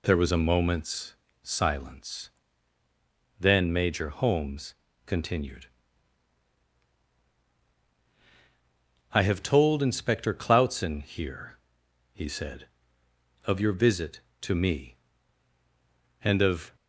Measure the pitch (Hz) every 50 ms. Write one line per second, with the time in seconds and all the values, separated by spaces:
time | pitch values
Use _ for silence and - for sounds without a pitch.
0 | - - 95 85 90 82 90 82 82 82 87 87 87 85 87 82 80 - - -
1 | - - - _ _ _ _ _ _ - - - - 80 76 69 65 65 64 65
2 | - - - - - - _ _ _ _ _ _ _ _ _ _ _ _ _ _
3 | _ _ _ _ _ _ _ _ 90 98 101 95 90 85 85 90 87 87 80 -
4 | 80 71 76 - 131 120 95 82 73 71 69 71 - - _ _ _ _ _ _
5 | _ - 98 85 78 - 90 80 71 67 65 62 - _ _ _ _ _ _ _
6 | _ _ _ _ _ _ _ _ _ _ _ _ _ _ _ _ _ _ _ _
7 | _ _ _ _ _ _ _ _ _ _ _ _ _ _ _ _ _ _ _ _
8 | _ _ _ _ _ _ _ - _ _ _ _ _ _ _ _ _ _ _ _
9 | _ _ - 107 95 98 101 - - - 143 143 151 151 156 147 143 127 113 -
10 | - - 117 - - 113 101 - - - 113 120 131 127 - - 95 82 76 73
11 | 73 - - - 80 67 64 - - - - _ _ _ _ _ _ _ _ _
12 | _ _ _ - 78 73 - - 78 71 71 69 - _ _ _ _ _ _ _
13 | _ _ _ _ _ _ _ _ _ 101 98 95 104 107 98 92 117 120 107 85
14 | 82 73 - - _ _ _ _ - - 98 85 90 92 80 69 67 - - _
15 | _ _ _ _ _ _ _ _ _ _ _ _ _ _ _ _ _ _ _ _
16 | _ _ _ _ - 107 101 95 98 95 90 80 - - _ _ _